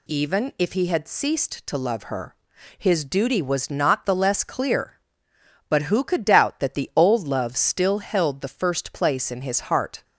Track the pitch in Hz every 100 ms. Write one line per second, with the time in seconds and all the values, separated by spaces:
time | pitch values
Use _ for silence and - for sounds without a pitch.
0 | - 147 147 196 262 - 175 185 180 165
1 | - - 277 320 - - - 139 127 113
2 | - 95 87 _ _ _ - - 190 165
3 | 139 185 240 240 131 139 - 143 147 202
4 | - 185 190 202 - - 269 165 - _
5 | _ _ _ _ _ _ _ 147 147 220
6 | 277 330 214 185 110 _ 139 - 139 -
7 | 180 226 156 135 120 120 - - 185 202
8 | 196 202 160 135 135 - 180 170 - -
9 | 170 131 - 123 135 120 - 156 104 -
10 | _